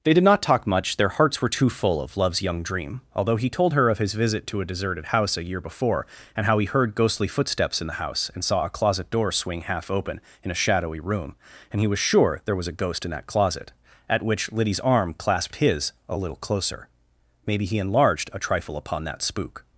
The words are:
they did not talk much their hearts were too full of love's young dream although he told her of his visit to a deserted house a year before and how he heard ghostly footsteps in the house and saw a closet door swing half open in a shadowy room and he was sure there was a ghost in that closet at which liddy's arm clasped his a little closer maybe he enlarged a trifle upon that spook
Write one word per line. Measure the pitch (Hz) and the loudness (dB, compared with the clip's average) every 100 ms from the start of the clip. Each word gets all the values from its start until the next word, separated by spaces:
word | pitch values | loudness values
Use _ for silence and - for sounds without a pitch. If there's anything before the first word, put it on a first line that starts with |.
they | 156 | 6
did | 160 | 6
not | 190 202 | 8 6
talk | - 127 | 4 2
much | - 95 - - | 4 2 2 2
their | 101 | 2
hearts | - 151 - | 4 2 4
were | 120 | -2
too | - 127 | 2 2
full | - 101 80 | 2 0 0
of | 65 - | -2 0
love's | 92 87 | 0 0
young | 92 85 | -2 -2
dream | 82 95 73 120 _ | -4 -6 -6 -10 _
although | - 101 117 | -2 0 0
he | 127 | 0
told | - 180 | 2 2
her | 147 120 | 4 2
of | 107 | 2
his | 104 | -2
visit | 107 113 107 - | 0 0 0 -4
to | 104 | -6
a | 90 | -4
deserted | 92 98 85 78 | -4 -4 -4 -2
house | 117 104 - | 0 0 -4
a | |
year | 85 92 | -6 -6
before | 82 - 123 82 - - - - | -8 -4 0 0 -4 -16 -10 -4
and | 101 | 2
how | 107 | 2
he | 101 | 2
heard | 139 120 | 0 0
ghostly | 104 113 - 98 | 2 0 2 -2
footsteps | - 135 - 82 - | -2 -2 0 -2 -2
in | 80 | -6
the | |
house | 76 78 60 - | -6 -6 -4 -6
and | - | -6
saw | - 95 | -2 0
a | 78 | 0
closet | - 107 95 - | 0 0 0 -2
door | 113 104 | -2 0
swing | - - 85 | -2 -4 -6
half | 82 87 - | -4 -6 -2
open | 98 95 78 _ _ | -4 -4 -10 _ _
in | 98 | -6
a | 87 | -2
shadowy | - 95 85 80 | 2 2 0 -6
room | 82 104 71 - - - - | -4 -4 -4 -14 -20 -20 -6
and | 104 | 0
he | 107 | 2
was | 101 | 2
sure | - 208 104 73 | 4 6 4 2
there | - 95 | -2 -2
was | 87 | -4
a | 87 | -4
ghost | 92 85 | -4 -4
in | 87 | -6
that | 76 - | -8 -2
closet | 107 95 82 - _ _ _ - | 2 2 0 -12 _ _ _ -4
at | 110 | -2
which | 110 107 - | 0 -2 -2
liddy's | 110 107 95 | 0 0 2
arm | 131 123 90 | 2 2 0
clasped | - - 92 - - | -2 0 0 -2 0
his | 147 78 - _ - | 2 2 -4 _ -8
a | 92 | -6
little | 90 73 | -6 -8
closer | - 104 - - - _ _ _ _ _ | -4 -2 -2 -8 -16 _ _ _ _ _
maybe | - 104 | -4 -2
he | 98 107 | -2 -2
enlarged | 95 113 135 80 - | 0 4 4 2 -6
a | - | -8
trifle | - 90 - 73 | -2 -2 -2 -10
upon | - 80 | -6 -6
that | 78 - | -6 -6
spook | - - 85 - _ | -6 -4 -8 -10 _